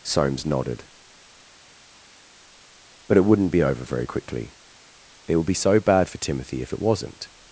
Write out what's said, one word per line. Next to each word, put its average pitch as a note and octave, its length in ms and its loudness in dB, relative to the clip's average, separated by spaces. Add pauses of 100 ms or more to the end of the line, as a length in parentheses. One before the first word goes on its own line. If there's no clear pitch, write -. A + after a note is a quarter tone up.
Soames C2+ 420 -2
nodded. C2+ 400 -4 (2250)
But G#2 100 4
it F#2 80 6
wouldn't G2+ 260 4
be F2 120 2
over C2+ 200 0
very B1 240 -6
quickly. - 520 -8 (720)
It E2 100 0
would E2 100 2
be F#2 80 0
so G2 260 2
bad F#2+ 300 4
for - 80 -18
Timothy C2+ 440 -6
if B1+ 120 -8
it - 80 -8
wasn't. - 480 -4 (240)